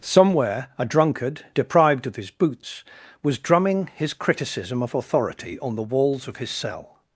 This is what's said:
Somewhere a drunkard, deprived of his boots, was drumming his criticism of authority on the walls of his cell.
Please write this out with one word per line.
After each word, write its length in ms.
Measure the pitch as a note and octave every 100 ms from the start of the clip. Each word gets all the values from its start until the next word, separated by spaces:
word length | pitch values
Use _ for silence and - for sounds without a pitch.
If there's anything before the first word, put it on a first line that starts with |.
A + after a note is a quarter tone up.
Somewhere 640 | - F#3 F#3+ E3+ A2+ G#2+ C3+ -
a 60 |
drunkard, 600 | A#2+ D3 D#3 C3 B2 D3+ -
deprived 540 | - B2+ F3 D#3 C#3 B2
of 80 |
his 160 | G#2+ F#2+
boots, 520 | _ - - - - - - - _
was 160 | D3 B2+
drumming 500 | - E3+ F#3+ F#3+ F3+
his 200 | - D3+
criticism 640 | - - D#3 C#3 - F#2 B2
of 140 | A#2+
authority 640 | C3+ - - F#2+ - F#3 D3
on 160 | C3
the 80 | A2
walls 440 | A2 C3 C#3 C3+ C3
of 100 | -
his 120 | A#2+
cell. 520 | - A2+ E2 - _ _